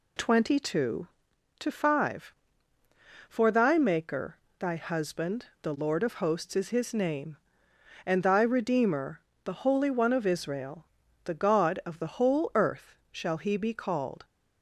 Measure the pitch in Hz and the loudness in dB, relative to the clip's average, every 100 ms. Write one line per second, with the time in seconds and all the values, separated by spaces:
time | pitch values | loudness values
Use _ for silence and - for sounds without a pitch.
0 | _ - - 233 226 285 - 170 123 - | _ -8 2 2 4 0 0 -2 0 -4
1 | 175 _ _ _ _ _ 302 - 294 294 | -8 _ _ _ _ _ -8 -2 0 2
2 | 151 101 - _ _ _ _ _ _ _ | 0 -4 -16 _ _ _ _ _ _ _
3 | - - - - 226 220 247 330 247 165 | -20 -20 -12 2 4 4 4 4 4 2
4 | 160 135 - - _ _ 185 165 - 165 | -2 -6 -6 -12 _ _ -6 -6 -4 -4
5 | 151 - 170 226 - _ 160 143 151 160 | -4 -4 -4 -4 -8 _ -8 -4 -2 0
6 | 233 - 175 165 - 196 196 240 233 226 | -2 -2 -2 -2 -2 -4 -2 -4 -2 -2
7 | 180 143 151 147 _ _ _ _ _ - | -2 -4 -8 -16 _ _ _ _ _ -12
8 | - 185 185 190 226 254 226 254 220 147 | -2 2 4 4 4 2 2 2 2 0
9 | 135 160 _ _ - 175 262 269 285 247 | -4 -10 _ _ -10 -2 0 2 0 2
10 | 233 254 202 180 - 139 131 165 _ _ | 2 2 0 -2 -4 -8 -8 -14 _ _
11 | _ _ - 160 202 214 165 185 - 160 | _ _ -10 -2 2 4 4 0 -8 -8
12 | 160 - 247 285 330 226 170 - - _ | -8 0 2 2 2 2 2 0 -16 _
13 | _ - 185 160 202 202 220 220 - 165 | _ -8 -6 -4 -2 -2 -4 -4 -4 -4
14 | 135 - - _ _ _ | -4 -10 -20 _ _ _